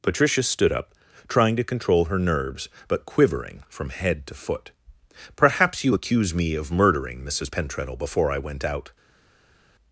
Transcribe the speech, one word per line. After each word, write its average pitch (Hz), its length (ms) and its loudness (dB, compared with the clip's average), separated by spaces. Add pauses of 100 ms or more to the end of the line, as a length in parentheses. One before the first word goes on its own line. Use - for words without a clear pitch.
Patricia 135 400 2
stood 95 300 2
up, 62 240 -6 (320)
trying 113 280 4
to 120 80 0
control 92 420 2
her 95 120 -2
nerves, 71 520 -2 (180)
but - 180 -2
quivering 60 640 0
from - 200 -8
head 78 360 -4
to - 80 -16
foot. - 380 -8 (640)
"Perhaps 180 480 4
you 127 120 4
accuse 101 440 0
me 85 200 0
of 76 160 -6
murdering 71 540 2
Missus - 240 -6
Pentreddle 69 500 -6
before 76 360 0
I 69 60 -2
went 71 260 -8
out?" 73 260 -6 (1000)